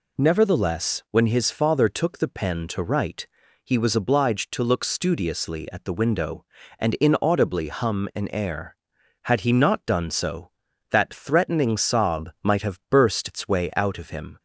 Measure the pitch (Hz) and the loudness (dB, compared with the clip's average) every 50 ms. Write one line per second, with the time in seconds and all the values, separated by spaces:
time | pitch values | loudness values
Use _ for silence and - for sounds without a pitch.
0 | _ _ _ - 135 156 175 202 220 196 185 123 98 85 82 82 - - - - | _ _ _ 0 2 2 4 4 4 2 4 2 2 0 -2 -4 -6 -6 -6 -8
1 | _ _ - 113 117 110 113 123 113 - - - 151 156 160 139 120 104 _ - | _ _ 2 2 2 4 2 0 0 -2 -2 0 0 2 4 4 2 2 _ 0
2 | 165 170 - - - - _ - 107 92 85 85 82 82 - - 87 90 135 151 | -4 -4 -2 -4 -4 -4 _ -4 -2 -2 -2 -2 -4 -6 -6 -6 -4 -2 -2 -2
3 | 110 82 - - - _ _ _ _ _ _ _ _ - 127 117 110 117 107 113 | -2 -4 -6 -12 -16 _ _ _ _ _ _ _ _ -2 0 0 2 2 0 0
4 | 92 120 139 143 139 127 113 104 - _ - - 123 120 123 - - - - - | 0 2 2 2 2 2 0 -2 -4 _ -4 -4 0 0 0 0 0 -8 -6 -2
5 | - 185 175 120 90 82 76 - - - 80 80 76 - - 90 _ - 87 90 | 0 0 0 0 -2 -4 -4 -4 -6 -6 -6 -8 -8 -8 -12 -8 _ -6 -2 0
6 | 113 117 110 90 80 78 80 78 _ _ _ - - - - _ - 113 - - | 0 0 2 0 -2 -4 -6 -10 _ _ _ -20 -20 -20 -10 _ -2 -2 0 2
7 | 143 151 151 - - 156 175 147 120 80 87 85 80 76 - - 123 113 107 98 | 4 4 4 4 2 2 4 2 2 2 2 -4 -4 -4 -4 -4 -2 -2 0 -2
8 | 101 - _ 104 104 - - 104 104 92 78 76 80 80 _ _ _ _ _ _ | -4 -4 _ -6 -6 -4 -2 -4 -4 -4 -4 -6 -10 -14 _ _ _ _ _ _
9 | _ _ _ _ _ - 123 107 - 120 120 123 139 165 214 - _ - 101 87 | _ _ _ _ _ 0 0 2 2 2 4 4 4 2 2 -2 _ -2 -2 0
10 | 85 82 - - - 78 78 78 - _ _ _ _ _ _ _ _ _ - 107 | -2 -4 -4 -4 -4 -4 -6 -8 -12 _ _ _ _ _ _ _ _ _ 0 0
11 | 98 - - - - - 139 170 185 - 175 156 139 113 110 104 - - - 117 | 0 0 -6 -16 -4 0 2 2 2 2 0 0 2 0 0 0 -2 0 0 0
12 | 104 90 82 80 78 82 _ _ - 101 104 101 - 107 90 _ _ _ - 139 | 2 0 -2 -4 -6 -10 _ _ 0 0 0 2 0 -4 -6 _ _ _ 6 6
13 | 127 104 - - - - - - - - 101 90 90 80 - - 101 101 92 85 | 6 6 2 -4 -8 -10 -12 -12 -4 -2 0 0 0 -2 -2 -2 -2 -2 -4 -6
14 | 82 - - 76 78 80 85 _ | -12 -10 -10 -10 -10 -12 -14 _